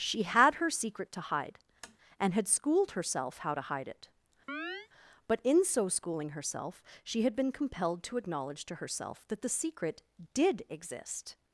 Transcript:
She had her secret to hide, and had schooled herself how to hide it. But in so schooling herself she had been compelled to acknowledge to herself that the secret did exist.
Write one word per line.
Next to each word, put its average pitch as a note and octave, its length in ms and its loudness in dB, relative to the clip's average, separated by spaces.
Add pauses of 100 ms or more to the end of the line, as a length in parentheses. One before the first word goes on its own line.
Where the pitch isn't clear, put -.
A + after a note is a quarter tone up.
She A3 200 0
had B3 320 8
her E4 160 0
secret - 400 -4
to F3+ 100 -8
hide, - 380 -4 (600)
and F#3+ 140 4
had G#3 120 2
schooled F4 460 4
herself C3+ 460 -2
how D3+ 160 -2
to C#3+ 80 0
hide C3+ 260 -4
it. - 220 -14 (1200)
But A3+ 160 2
in D#4 200 6
so G#3+ 260 0
schooling D#3+ 420 -2
herself D3 500 -6 (220)
she - 180 -2
had A3+ 140 2
been C4+ 160 2
compelled F3 540 -2
to A#3+ 120 -6
acknowledge D3 480 -4
to F3 120 -10
herself - 520 -8
that G#3+ 140 -6
the B3 120 -2
secret F3 460 -4 (320)
did D4+ 380 4
exist. - 640 -10 (180)